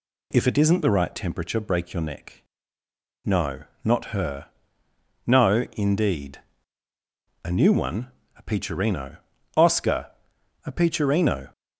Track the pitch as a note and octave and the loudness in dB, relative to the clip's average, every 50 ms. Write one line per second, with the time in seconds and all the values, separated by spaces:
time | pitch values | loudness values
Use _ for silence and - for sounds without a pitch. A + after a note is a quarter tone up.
0 | _ _ _ _ _ _ - B2 - B2+ G#2+ C#3 D#3 D#3 E3+ F3+ - A#2 G2+ F#2+ | _ _ _ _ _ _ 0 2 2 2 2 4 4 4 4 4 4 2 4 4
1 | F2 - - - - F2 D#2 - E2 - - A2 G2+ - F#2 F2 E2+ - - F2 | 2 0 -2 -6 -6 -4 -4 -4 -6 -4 -4 -6 -2 0 -2 -2 -2 -4 -6 -4
2 | D#2+ D#2 C#2+ - _ - - _ _ _ _ _ _ _ _ _ _ _ _ _ | -4 -4 -6 -10 _ -20 -20 _ _ _ _ _ _ _ _ _ _ _ _ _
3 | _ _ _ _ _ - G2 F2+ D#2 C#2+ C2+ C#2+ - _ _ _ - G#2+ A#2+ - | _ _ _ _ _ 0 2 2 2 0 -4 -8 -14 _ _ _ 0 0 0 0
4 | - - - G2+ F2+ D#2+ C#2 C#2 - _ _ _ _ _ _ _ _ _ _ _ | -2 -6 -4 -4 -4 -4 -6 -8 -14 _ _ _ _ _ _ _ _ _ _ _
5 | _ _ _ _ _ - B2+ C3 A#2 F#2+ G2+ A#2 C3+ - - - G2+ G2+ G2+ F#2+ | _ _ _ _ _ 2 2 4 4 4 2 0 -2 -4 -4 -2 0 0 0 2
6 | A2 G2+ F2+ D2 C#2+ C#2 C#2 - _ _ _ _ _ _ _ _ _ _ _ _ | 0 0 0 -2 -6 -12 -14 -18 _ _ _ _ _ _ _ _ _ _ _ _
7 | _ _ _ _ _ _ _ _ - E2+ F2+ F#2+ C3+ G#3 G3 A2 C#2 C2 D2+ G#2+ | _ _ _ _ _ _ _ _ -6 -2 0 2 4 4 4 2 0 -2 -4 -6
8 | B2+ - _ _ _ _ _ - - - A2 G2 - - E2 D#2 G2 A2+ F#2+ C#2+ | -8 -10 _ _ _ _ _ -20 -6 -4 -4 -4 -4 -4 -4 -2 -2 -2 -2 -4
9 | C2+ C#2 C#2+ - _ _ _ _ _ _ _ D#3+ E3 E3+ - - - A2 D2+ B1+ | -6 -10 -14 -20 _ _ _ _ _ _ _ 2 4 4 2 0 -2 -2 -2 -2
10 | - - _ _ _ _ _ _ _ _ _ _ _ D3 - - F3 E3 - - | -6 -12 _ _ _ _ _ _ _ _ _ _ _ -10 -2 0 0 0 0 0
11 | D3 C3+ C#3+ F3 F3 A#2+ C#2+ C2+ C2+ - _ _ _ _ _ | 0 0 2 2 2 0 0 -2 -8 -14 _ _ _ _ _